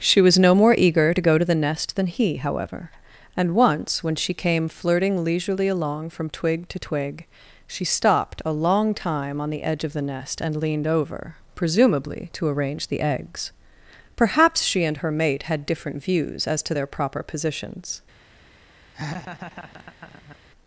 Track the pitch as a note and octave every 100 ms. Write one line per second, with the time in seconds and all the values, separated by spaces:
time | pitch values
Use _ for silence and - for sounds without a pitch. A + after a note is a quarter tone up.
0 | - G3+ F#3 F#3 F#3 F#3 A3 A#3 F3+ D#3+
1 | D#3 F3 E3 D#3 E3+ D#3+ D3 D#3+ - -
2 | F#3 - G#3 C#3+ C#3+ C#3+ - - E3+ -
3 | - - - - F3+ F#3 A#3+ D3+ G3 -
4 | D#3+ D#3+ - F3 F3 E3 D#3+ - F3 F3
5 | F#3+ F#3+ E3 E3+ F3 F#3+ G3 F#3 D3+ D3
6 | D#3+ - D#3+ - D#3+ E3 F3 F3+ - D3
7 | C#3+ D3+ - - - - - - F3 -
8 | A3 D#3 - - E3 D3+ E3 G3+ G#3+ G#3
9 | F3+ D3+ C#3 C#3+ D3+ D3+ D#3+ D#3 D#3 D3
10 | C#3+ C3+ C3+ - D#3 D3+ D#3 D3+ D3+ D#3+
11 | D3+ - - - - - E3 E3+ B3 D3
12 | C#3+ - - - D#3+ C#3+ C#3 D#3 - -
13 | D3+ C3+ D#3+ - - - - - - -
14 | - - A3 C#4+ E4 - - F#3+ E3 D3+
15 | E3 D3+ D#3+ C#3 - D#3 C#3+ D#3+ D3+ C#3+
16 | - F3+ C#3+ - - D#3 - D3 C#3 -
17 | C#3 C#3+ - D3+ D#3 - - - - -
18 | _ - _ - - - _ - - -
19 | D3 F3+ - E3 E3+ - - D#3+ - -
20 | E3 - D3 C#3+ - -